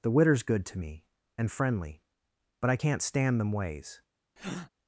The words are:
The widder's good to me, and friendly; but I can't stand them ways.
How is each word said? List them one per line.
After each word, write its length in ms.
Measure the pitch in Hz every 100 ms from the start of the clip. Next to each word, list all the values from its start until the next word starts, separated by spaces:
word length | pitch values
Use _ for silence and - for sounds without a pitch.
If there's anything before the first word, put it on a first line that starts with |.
The 80 | 117
widder's 300 | 127 160 135
good 240 | - 110 90
to 120 | 95
me, 300 | 80 78 _ _ _ -
and 140 | 110
friendly; 520 | - 135 110 78 76 _ _ _ _ _ _
but 80 | 120
I 80 |
can't 260 | 127 151 135
stand 380 | - 143 131 120
them 140 | 104
ways. 480 | 104 90 76 - - _ _ _ _ 190 175 165 _